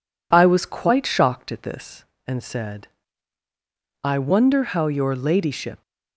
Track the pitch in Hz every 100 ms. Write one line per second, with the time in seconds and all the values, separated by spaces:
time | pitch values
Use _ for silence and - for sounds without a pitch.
0 | _ _ _ 175 180 180 - - - 262
1 | - - 135 127 - 117 117 - - -
2 | _ _ - 127 - 123 107 104 - _
3 | _ _ _ _ _ _ _ _ _ _
4 | 143 139 135 196 262 277 247 175 156 143
5 | 135 131 135 185 165 - - - _ _
6 | _